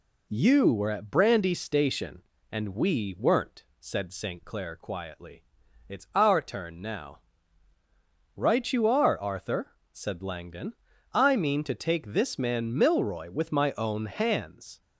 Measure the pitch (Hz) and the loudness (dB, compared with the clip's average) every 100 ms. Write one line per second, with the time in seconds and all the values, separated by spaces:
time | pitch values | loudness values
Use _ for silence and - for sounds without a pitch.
0 | _ _ _ 107 190 285 208 107 104 104 | _ _ _ 2 4 6 6 4 0 -2
1 | 104 143 214 233 190 175 - 147 143 - | -2 2 4 4 2 -2 0 2 2 -2
2 | 78 71 _ _ _ 110 104 95 185 139 | -8 -10 _ _ _ -4 -4 -2 0 0
3 | 101 87 123 165 80 - _ _ - 104 | -2 0 2 2 0 -14 _ _ -6 -4
4 | 90 - 98 87 - 107 90 82 - 92 | -4 -6 -8 -8 -8 -6 -6 -10 -8 -8
5 | 82 76 85 78 _ _ _ - - 98 | -8 -14 -18 -18 _ _ _ -20 -14 -14
6 | - 190 214 175 - 104 85 82 107 101 | -4 2 4 4 0 -10 -10 -10 -8 -8
7 | 71 76 _ _ _ _ _ _ _ _ | -10 -16 _ _ _ _ _ _ _ _
8 | _ _ _ - 127 247 - 247 220 269 | _ _ _ 0 2 2 2 2 4 4
9 | 247 101 101 98 - 139 277 _ _ - | 4 2 -2 -4 -2 -4 -4 _ _ -8
10 | - 90 95 90 87 85 233 - _ _ | -6 -4 -6 -6 -8 -8 -10 -10 _ _
11 | _ 214 277 262 151 143 151 113 - 165 | _ 2 4 4 2 0 -2 -4 0 -2
12 | 110 123 269 - 123 120 117 123 262 330 | 0 -2 -2 -2 -2 0 -2 2 2 4
13 | 117 85 82 98 160 147 143 - 110 107 | 0 -4 -6 -4 0 2 0 0 -2 -2
14 | 110 - 226 175 80 - - - _ | -4 -2 0 0 -4 -14 -20 -20 _